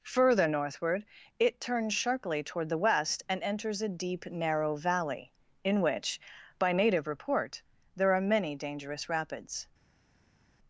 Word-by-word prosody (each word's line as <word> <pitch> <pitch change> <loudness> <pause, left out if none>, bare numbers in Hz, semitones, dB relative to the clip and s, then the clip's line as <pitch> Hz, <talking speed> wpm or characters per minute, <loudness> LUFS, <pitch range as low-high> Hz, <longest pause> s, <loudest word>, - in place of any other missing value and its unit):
Further 250 -8 +5
northward 155 +6 -1 0.3
it 475 0 +3
turns 230 -3 -1
sharply 210 -10 0
toward 160 +2 -5
the 165 - 0
west 160 -5 +3
and 190 0 0
enters 210 +1 -2
a 210 -4 -2
deep 180 0 -5
narrow 155 -3 0
valley, 160 -5 -1 0.3
in 195 +2 +3
which, - - 0 0.4
by 185 -1 +3
native 180 -5 +3
report, 150 - -2 0.3
there 190 0 +4
are 185 - +4
many 195 -7 +2
dangerous 145 +1 -7
rapids. 160 -2 -4
180 Hz, 135 wpm, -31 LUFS, 155-210 Hz, 0.4 s, Further